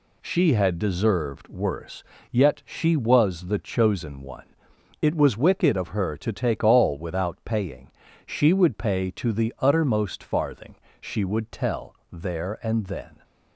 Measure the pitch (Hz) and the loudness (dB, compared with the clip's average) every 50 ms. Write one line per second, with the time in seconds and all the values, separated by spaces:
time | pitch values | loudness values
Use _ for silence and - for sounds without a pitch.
0 | _ _ _ _ - - - 170 185 175 127 104 101 95 87 82 107 104 90 87 | _ _ _ _ -14 -4 0 2 4 4 4 4 2 2 0 0 -2 -2 0 0
1 | 101 110 98 87 76 71 69 - - - - 90 98 95 76 57 - - - - | 2 2 2 0 -2 -4 -8 -12 -16 -16 -8 -4 -4 -4 -4 -6 -10 -16 -18 -20
2 | _ _ - - - _ - 120 - 143 - - _ - - - - 165 170 147 | _ _ -20 -20 -18 _ 2 4 4 4 2 -2 _ -18 -10 -2 0 0 0 0
3 | 113 113 127 127 110 98 87 82 90 87 104 95 _ - - 123 117 107 104 90 | 2 4 4 4 4 2 -2 -6 -4 -4 -4 -4 _ -4 0 2 2 2 2 0
4 | 78 76 71 67 67 67 64 - - _ _ _ _ _ _ _ _ _ _ _ | -4 -10 -10 -10 -10 -12 -12 -14 -16 _ _ _ _ _ _ _ _ _ _ _
5 | - 151 175 156 147 139 107 107 131 175 190 _ - 147 104 95 90 - 95 104 | 0 0 4 4 4 4 4 2 2 2 2 _ 0 0 2 0 -4 -4 -2 -2
6 | 95 80 76 - - 113 104 - 127 120 113 - - 107 120 127 107 78 73 71 | -2 -2 -4 -4 -6 -6 -4 -2 -2 -2 0 2 4 4 6 6 4 2 0 -4
7 | 80 82 78 95 92 87 80 _ _ - 117 107 101 80 64 64 65 - _ _ | -6 -4 -2 -2 -2 -2 -4 _ _ -4 -4 -4 -4 -4 -8 -12 -18 -20 _ _
8 | _ - - - _ - - - 147 151 185 196 190 151 110 - - 110 95 95 | _ -20 -20 -20 _ -14 -4 2 2 4 4 4 2 2 2 -2 -2 0 0 0
9 | 95 95 - - - 117 104 104 113 113 - _ - 135 156 165 160 139 110 107 | -2 -4 -4 -4 -4 -2 0 0 -2 -2 -2 _ 0 2 2 2 2 2 2 0
10 | 107 98 - - - _ - 90 78 71 65 - - - - _ _ _ _ _ | 0 -2 -6 -14 -8 _ -2 -2 -2 -4 -8 -12 -16 -20 -20 _ _ _ _ _
11 | - - - 110 98 92 101 113 110 _ - - 131 113 85 65 60 58 _ _ | -16 -6 -4 -2 -2 0 -2 -4 -4 _ -8 -4 -4 -4 -4 -4 -8 -14 _ _
12 | _ _ - 85 85 92 87 80 85 95 107 - - 113 110 113 101 90 90 73 | _ _ -14 -6 -6 -4 -4 -2 -4 -4 -6 -6 -4 -2 -2 -2 -2 -4 -8 -8
13 | 62 - - _ _ _ _ _ _ _ _ | -8 -12 -20 _ _ _ _ _ _ _ _